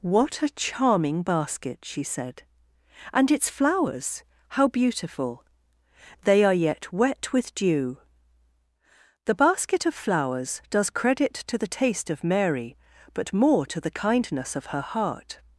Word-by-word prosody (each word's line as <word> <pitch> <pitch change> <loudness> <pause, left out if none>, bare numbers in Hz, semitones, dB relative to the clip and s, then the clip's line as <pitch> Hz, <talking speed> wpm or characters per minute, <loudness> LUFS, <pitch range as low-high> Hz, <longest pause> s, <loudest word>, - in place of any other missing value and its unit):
"What 215 - +2
a 300 - +2
charming 190 - +1
basket!" 155 -7 -3
she 145 - -6
said, 125 -3 -6 0.7
"and 270 +2 +4
its 295 -4 +3
flowers, 295 +7 0 0.3
how 275 0 +5
beautiful! 170 - -2 0.8
They 200 0 +6
are 195 - +6
yet 165 +1 -1
wet 265 +7 0
with 250 -2 0
dew. 145 - 0 1.3
The 220 - +2
basket 355 +4 +3
of 330 - +2
flowers 130 - -2
does 205 -1 +2
credit 260 +2 +1
to 235 - -2
the 220 -1 -3
taste 245 -9 -1
of 160 -1 -5
Mary 170 - 0 0.4
but - - -5
more 255 - +4
to 165 +3 -7
the 160 - -4
kindness 205 - -1
of 140 - -7
her 140 -1 -4
heart." 205 - -5
200 Hz, 140 wpm, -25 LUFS, 150-255 Hz, 1.3 s, They